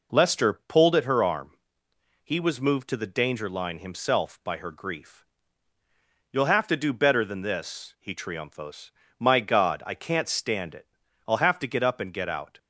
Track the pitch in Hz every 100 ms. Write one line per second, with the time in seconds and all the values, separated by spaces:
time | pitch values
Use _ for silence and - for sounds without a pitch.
0 | _ 127 175 - 113 - _ 160 165 160
1 | 127 127 92 76 69 _ _ _ _ _
2 | _ _ _ 170 170 127 135 139 127 117
3 | 104 107 123 120 104 92 87 82 92 87
4 | - 117 80 - - 82 87 78 98 78
5 | - - _ _ _ _ _ _ _ _
6 | _ _ _ 131 139 208 - 156 147 117
7 | 143 123 101 98 101 92 - - - _
8 | - 92 - 82 78 - 73 - - _
9 | _ _ 127 131 104 113 90 76 - 95
10 | - 165 127 - - 104 85 - _ _
11 | _ _ - 110 170 170 127 127 127 120
12 | 95 92 87 78 73 -